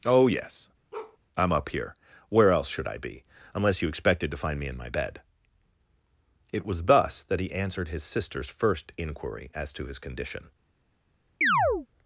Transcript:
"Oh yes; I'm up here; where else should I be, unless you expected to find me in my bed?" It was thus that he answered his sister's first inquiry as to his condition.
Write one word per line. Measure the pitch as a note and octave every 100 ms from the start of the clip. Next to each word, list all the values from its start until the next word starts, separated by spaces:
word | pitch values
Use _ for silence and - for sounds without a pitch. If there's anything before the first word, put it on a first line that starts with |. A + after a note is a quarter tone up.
"Oh | A#2 B2+
yes; | C3 D#2 - - - _ _ - - _ _ -
I'm | F2+
up | D2+ -
here; | C2+ A#1 - _ - _
where | A2 G2+
else | E2+ C#2
should | - C2
I | G#1+
be, | B1 - _ - -
unless | G2+ G#2 F#2
you | D#2+
expected | - G2+ E2+ D#2+
to | -
find | E2 D2
me | C#2
in | B1
my | A#1+
bed?" | D2+ G#1 - _ _ _ _ _ _ _ _ _ _ _ _ _
It | G#2+
was | A2 F2+
thus | E2+ C#3 - -
that | - F2+
he | F#2
answered | F2 F#2+ F#2 D#2+
his | E2
sister's | - A#2 - C#2 -
first | - A2 F2+ - -
inquiry | D#2 D2+ C2 G#1+ C2
as | D2+ D2
to | -
his | C2+ -
condition. | C#2 B1+ - - - _ _ _ _ _ _ _ _ _ C6+ A#5+ E5 G4 C4+ _